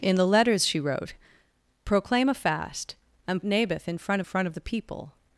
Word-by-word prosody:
In 190 -1 +3
the 185 0 +4
letters 215 0 +5
she 160 - +1
wrote, 145 -3 -4 0.7
"Proclaim 245 +6 +2
a 275 - +3
fast - - -4 0.3
and 185 0 -2
Naboth 205 -2 0
in 170 - -4
front 200 +3 -1
front 185 +1 -2
of 170 - -8
the - - -9
people. 215 -10 -8
195 Hz, 180 wpm, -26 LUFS, 180-220 Hz, 0.7 s, letters